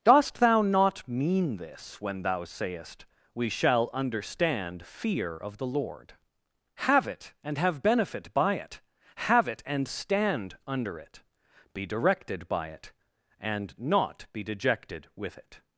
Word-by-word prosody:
Dost 270 +5 +8
thou 230 -3 +7
not 195 -4 +3
mean 145 - +1
this 90 - -13
when 100 -2 -5
thou 90 -2 0
sayest, 85 -1 -8 0.3
we 120 -1 -1
shall 115 +2 +3
understand 115 - -2
fear 90 - -3
of 105 +6 -10
the 130 - -4
Lord? 140 +2 -5 0.6
Have - - +5
it, - - -11
and 145 -1 -5
have 175 -5 +1
benefit 225 +1 +2
by - - +4
it; - - -10 0.4
have 240 -1 +5
it, - - -5
and 140 -2 -1
stand 195 - -1
under 130 -6 -4
it; - - -19 0.5
be 95 - -5
directed 90 - 0
by 80 - -2
it, 80 - -16 0.5
and 105 -2 -4
not - - 0
be 105 - -7
dejected 105 -3 -2
with - - -8
it. - - -21
125 Hz, 145 wpm, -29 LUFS, -, 0.6 s, Dost